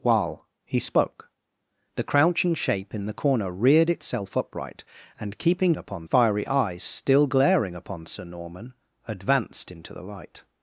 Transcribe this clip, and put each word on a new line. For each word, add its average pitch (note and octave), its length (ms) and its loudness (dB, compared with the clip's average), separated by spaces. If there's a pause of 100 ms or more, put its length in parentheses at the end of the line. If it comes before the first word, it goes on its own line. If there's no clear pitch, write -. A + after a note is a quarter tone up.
While, G2+ 460 0 (180)
he B2+ 140 -2
spoke, - 500 -2 (640)
the - 80 -2
crouching E3 520 2
shape G2+ 400 -2
in G2+ 100 -4
the G#2 80 -4
corner A2+ 380 0
reared C#3 380 4
itself A#2 460 -4
upright, - 480 -6 (360)
and G2+ 180 -8
keeping F3+ 380 2
upon F2 320 -8
fiery G#2+ 420 2
eyes G2+ 380 -2
still C#3 420 2
glaring C3+ 480 2
upon F2 320 -8
Sir - 200 -8
Norman, F2 500 -10 (320)
advanced G#2+ 640 -2
into E2+ 220 -14
the F2 100 -10
light. F#2+ 400 -14 (180)